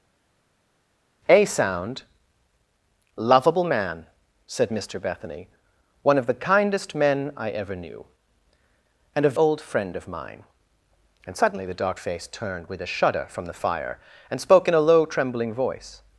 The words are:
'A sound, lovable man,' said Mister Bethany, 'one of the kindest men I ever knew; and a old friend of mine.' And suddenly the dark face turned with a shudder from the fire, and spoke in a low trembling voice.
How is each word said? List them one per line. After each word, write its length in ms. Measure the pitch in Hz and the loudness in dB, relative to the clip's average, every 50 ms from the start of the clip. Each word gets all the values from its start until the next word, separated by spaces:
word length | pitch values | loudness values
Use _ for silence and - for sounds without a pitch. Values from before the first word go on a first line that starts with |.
| _ _ _ _ _ _ _ _ _ _ _ _ _ _ _ _ _ _ _ _ _ _ _ _ _ - | _ _ _ _ _ _ _ _ _ _ _ _ _ _ _ _ _ _ _ _ _ _ _ _ _ 6
'A 160 | 165 202 208 | 6 6 6
sound, 560 | - - - 123 98 92 87 90 110 131 - - _ _ _ _ _ _ _ _ _ _ _ _ _ _ _ _ _ _ _ _ _ _ | 2 0 0 0 0 0 -4 -4 -6 -10 -12 -16 _ _ _ _ _ _ _ _ _ _ _ _ _ _ _ _ _ _ _ _ _ _
lovable 480 | - 110 120 127 135 131 165 160 180 175 | -4 4 6 6 6 6 4 2 2 0
man,' 420 | 170 143 110 98 90 82 82 82 _ _ _ _ _ _ _ _ | 0 0 0 0 -4 -6 -10 -12 _ _ _ _ _ _ _ _
said 240 | - - - 123 101 | -12 -2 -2 -2 -2
Mister 300 | 110 104 - - - 98 | -2 -6 -6 -8 -12 -8
Bethany, 480 | 95 95 87 - - 87 76 73 113 _ _ _ _ _ _ _ _ _ _ _ | -6 -6 -8 -8 -10 -14 -14 -14 -16 _ _ _ _ _ _ _ _ _ _ _
'one 160 | _ 139 143 | _ 2 2
of 80 | 139 120 | 2 2
the 80 | 127 120 | 0 -4
kindest 600 | - - 170 190 208 202 202 196 190 - - - | -4 0 2 2 2 2 0 -2 -4 -6 -6 -2
men 380 | 151 143 143 139 139 139 147 143 | 0 2 2 2 0 -4 -8 -8
I 120 | - 113 110 | -8 -8 -6
ever 260 | - 104 101 95 98 | -6 -6 -8 -8 -8
knew; 280 | 90 85 78 55 55 - _ _ _ _ _ _ _ _ _ _ _ _ _ _ _ _ _ _ _ _ _ _ | -10 -10 -12 -14 -18 -18 _ _ _ _ _ _ _ _ _ _ _ _ _ _ _ _ _ _ _ _ _ _
and 80 | 147 143 | 2 2
a 160 | 147 123 | 2 4
old 260 | - 160 156 156 147 | 4 2 2 2 -2
friend 380 | - - - 120 101 92 85 90 | -6 -4 -4 -4 -4 -2 -8 -10
of 100 | - 98 | -10 -10
mine.' 360 | 87 80 65 52 53 - - _ _ _ _ _ _ _ _ _ _ _ _ _ _ _ _ | -12 -12 -12 -14 -16 -20 -20 _ _ _ _ _ _ _ _ _ _ _ _ _ _ _ _
And 100 | 90 98 | -14 -2
suddenly 300 | - 226 214 98 - - | 0 0 0 0 -4 -8
the 180 | 90 92 - 104 | -8 -6 -4 -4
dark 160 | 92 90 | -4 -4
face 300 | - - 101 87 85 - | -4 -6 -6 -6 -6 -10
turned 420 | - - - 117 98 92 87 85 - | -14 -12 -10 -8 -8 -8 -10 -10 -12
with 140 | 95 87 90 | -10 -10 -8
a 100 | 87 - | -8 -2
shudder 320 | - 185 151 - 85 67 - | 0 0 0 0 -2 -6 -6
from 180 | - - 90 | -10 -10 -10
the 120 | 85 82 - | -10 -10 -6
fire, 400 | - 95 85 80 65 62 62 - _ - - - - - | -4 -4 -4 -4 -6 -8 -10 -12 _ -20 -20 -20 -12 -10
and 100 | 120 131 | -10 -10
spoke 280 | - - 190 180 180 | 4 6 6 6 6
in 80 | 185 170 | 4 2
a 120 | 156 151 | 4 4
low 200 | 156 165 165 156 | 6 6 4 4
trembling 480 | 156 - 160 135 127 120 120 117 117 107 | 2 -2 -4 -4 -4 -4 -6 -6 -6 -4
voice. 480 | 120 131 104 - - - - - - _ _ _ | -4 -4 -4 -6 -8 -14 -20 -20 -20 _ _ _